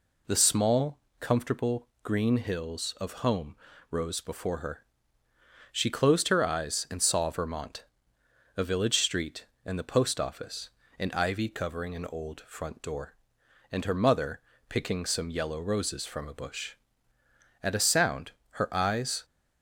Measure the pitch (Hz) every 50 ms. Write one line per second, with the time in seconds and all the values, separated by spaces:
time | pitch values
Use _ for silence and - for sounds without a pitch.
0 | _ _ _ _ _ - 101 - - - - 107 104 110 120 127 139 151 - _
1 | _ _ _ _ - - 120 120 - - 123 - 127 120 120 120 - _ _ _
2 | _ - 107 104 107 117 123 120 - 107 92 85 82 82 82 82 - - - -
3 | 95 92 - - - 127 110 92 78 73 - _ - - - - - _ - 82
4 | 82 82 82 - - - 80 - - 92 87 78 78 73 - - _ _ _ _
5 | _ _ _ _ _ _ _ _ _ _ - - - - - - - - - -
6 | 131 139 156 170 - - 190 175 110 82 80 82 80 78 - - - - 90 90
7 | - - - 90 82 80 - - 85 80 80 78 71 - - - - _ _ _
8 | _ _ _ _ _ _ _ _ _ _ _ - 95 87 92 92 101 117 - -
9 | - - - 90 82 78 - - - _ _ _ _ - 92 90 87 - - 127
10 | 131 - - - 67 65 - - - - - - - - _ _ _ _ _ -
11 | 95 92 - 87 87 92 98 101 110 110 - - 90 85 80 85 87 90 87 85
12 | 87 - - 80 78 78 78 - - - - - 80 78 80 - - 82 78 71
13 | 71 - _ _ _ _ _ _ _ _ _ _ _ _ - 95 92 101 92 92
14 | 104 135 123 - 76 69 - - _ _ _ _ _ _ - - - - 98 90
15 | 87 - - - 85 85 82 85 78 78 78 76 85 98 104 104 92 - - -
16 | - - - 80 73 76 - - - - - - - - - _ _ _ _ _
17 | _ _ _ _ _ _ _ _ _ _ _ _ - 98 98 104 - - - 160
18 | 170 120 69 65 - - - _ _ _ - - 90 - - 92 92 98 107 117
19 | 127 - - - - _ _ _ _ _ _ _